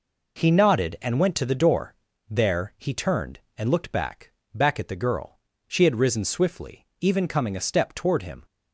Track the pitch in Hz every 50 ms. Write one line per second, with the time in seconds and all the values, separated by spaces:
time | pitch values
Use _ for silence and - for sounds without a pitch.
0 | _ _ _ _ _ _ _ - - 165 165 180 208 208 175 117 87 80 - -
1 | - 127 120 131 180 196 180 - 131 120 135 127 160 170 127 78 - - _ _
2 | _ _ _ _ _ _ 107 113 113 101 87 87 92 - _ _ - 139 123 -
3 | - - 175 113 73 64 65 - _ _ _ - 107 117 156 165 - - - 101
4 | 76 64 - _ - _ _ _ _ _ - 107 139 147 - - 95 - 101 90
5 | 120 123 113 73 - - _ _ _ _ _ _ _ _ - - 180 165 123 107
6 | 131 127 113 113 98 - - - 180 170 - - 69 62 - - _ _ _ _
7 | 170 190 185 190 185 - - 151 127 104 98 92 - - - 175 135 - - -
8 | - 180 180 139 92 87 67 64 - _ _ _ _ _